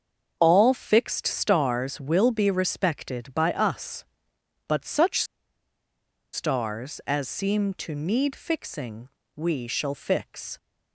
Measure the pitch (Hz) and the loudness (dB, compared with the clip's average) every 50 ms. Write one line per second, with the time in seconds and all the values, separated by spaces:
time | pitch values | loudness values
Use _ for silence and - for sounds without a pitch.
0 | _ _ _ _ _ _ _ _ 170 165 170 196 220 254 262 - - - - 220 | _ _ _ _ _ _ _ _ 6 6 8 8 6 4 2 0 0 2 2 2
1 | - - - - - - - - - - 196 160 143 127 120 120 127 135 - - | 4 0 -10 -6 -6 -6 -6 -4 2 2 2 4 4 2 0 -2 -2 -4 -8 -10
2 | 135 139 160 180 220 254 226 220 202 202 190 185 185 - - - - 175 151 - | -4 0 2 4 4 4 2 2 0 2 2 0 -2 -2 -2 0 0 0 0 -2
3 | - - 131 123 - - - 160 160 175 - - 214 190 135 - - - - - | -8 -8 -8 -8 -8 -4 0 0 2 2 2 2 0 0 0 -4 -10 -12 -14 -14
4 | - _ _ _ _ _ _ _ _ _ _ _ _ - 156 143 _ - - - | -16 _ _ _ _ _ _ _ _ _ _ _ _ -2 -2 -2 _ -4 2 2
5 | 320 381 - - - - _ _ _ _ _ _ _ _ _ _ _ _ _ _ | 2 4 2 -2 -4 -4 _ _ _ _ _ _ _ _ _ _ _ _ _ _
6 | _ _ _ _ _ _ - - - 160 135 127 117 107 107 110 123 147 - - | _ _ _ _ _ _ -12 -4 -2 0 0 0 0 -2 -4 -6 -8 -10 -12 -10
7 | - - 143 147 139 - - - 190 196 208 208 202 196 190 - - - 151 143 | -4 -2 -2 -2 -2 -6 -6 -4 -2 0 0 0 0 -2 -4 -6 -8 -8 -6 -4
8 | 151 175 214 254 277 285 - - - - 330 - - - - - 131 117 107 110 | -2 -2 0 0 0 -2 -4 -8 -4 -4 -4 -4 -4 -12 -10 -8 -8 -8 -8 -12
9 | 123 - _ _ _ _ _ - 156 175 160 131 120 120 - - - 139 143 - | -14 -16 _ _ _ _ _ -4 -2 -2 -2 -2 -4 -4 -6 -4 -4 -4 -6 -6
10 | - - 190 123 - _ - - - - - - _ _ _ _ _ _ | -2 -2 -2 -2 -2 _ -16 -16 -14 -14 -16 -16 _ _ _ _ _ _